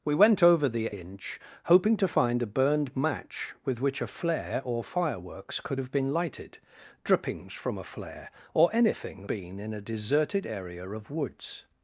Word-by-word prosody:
We 150 -1 +1
went 210 +3 +7
over 170 -4 +7
the 115 -2 -2
inch, 95 -1 -9 0.2
hoping 185 +6 +6
to 195 - +3
find 120 -7 +2
a 120 - 0
burned 140 +5 +1
match 150 +3 -2
with 130 -3 -2
which 135 0 0
a - - -1
flare 165 -5 -2
or 120 -2 -2
fireworks 115 - -3
could 135 -2 -3
have 130 -1 -4
been 140 -1 0
lighted, 170 0 -3 0.4
drippings - - 0
from - - -4
a - - -7
flare, - - -10 0.2
or 165 +2 +6
anything 215 - +1
been 95 -2 -5
in 105 +2 -6
a 105 - -5
deserted 135 - 0
area 90 -4 -6
of 105 +4 -8
woods. 145 - -5
135 Hz, 170 wpm, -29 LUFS, 105-160 Hz, 0.4 s, went